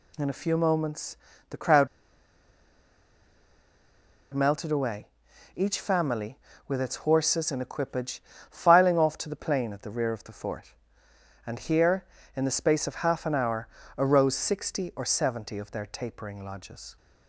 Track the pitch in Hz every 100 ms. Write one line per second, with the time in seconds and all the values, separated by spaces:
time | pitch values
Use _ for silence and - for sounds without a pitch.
0 | _ - 143 135 165 165 165 160 156 147
1 | - - _ - _ - - 147 139 _
2 | _ _ _ _ _ _ _ _ _ _
3 | _ _ _ _ _ _ _ _ _ _
4 | _ _ _ 139 143 151 156 147 127 104
5 | - _ _ - - - 202 - - 185
6 | 156 113 107 131 - - - 135 131 -
7 | - 160 156 170 156 131 123 - 135 131
8 | 127 - _ - - - 175 175 185 170
9 | 156 - 156 147 - 139 117 101 107 117
10 | 113 113 - - 104 76 - _ _ _
11 | _ _ _ _ - 120 - 160 165 190
12 | - - - - 135 - - 156 - -
13 | 170 165 160 147 120 113 117 - - -
14 | 135 143 135 - - 196 - - 180 -
15 | 127 - 143 117 107 101 101 110 104 -
16 | 120 - 104 101 98 98 - - - -
17 | _ _